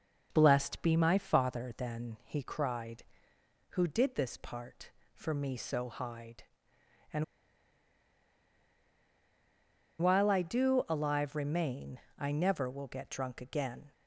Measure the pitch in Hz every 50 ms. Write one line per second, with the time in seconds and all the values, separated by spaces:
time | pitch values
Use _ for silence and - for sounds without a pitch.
0 | _ _ _ _ _ _ - 160 156 147 139 139 - - - - - 170 160 165
1 | 165 165 180 196 - - - 139 127 127 - 120 123 123 113 - 127 120 117 117
2 | 120 117 113 - - - - 147 135 - - - 147 131 123 120 117 117 117 -
3 | - - - _ _ _ _ _ _ _ _ _ _ _ - - 180 160 - 220
4 | 254 269 - - 135 - - - - - - 120 120 123 - _ - - _ _
5 | _ _ _ - - 165 151 143 143 139 131 117 - - - 123 123 120 - -
6 | 131 120 117 117 117 117 117 - - _ _ _ _ _ _ _ _ _ _ _
7 | _ - - 151 156 _ _ _ _ _ _ _ _ _ _ _ _ _ _ _
8 | _ _ _ _ _ _ _ _ _ _ _ _ _ _ _ _ _ _ _ _
9 | _ _ _ _ _ _ _ _ _ _ _ _ _ _ _ _ _ _ _ -
10 | 170 180 185 196 202 208 196 190 175 170 - 247 262 262 262 262 - - 165 147
11 | 151 147 147 147 147 139 - 151 143 147 156 175 170 139 123 139 139 139 131 -
12 | - _ _ - 143 143 147 151 170 190 185 - 135 127 131 139 139 131 - 131
13 | 139 - - - 135 127 123 - 123 - - 147 139 123 120 127 135 143 _ _
14 | _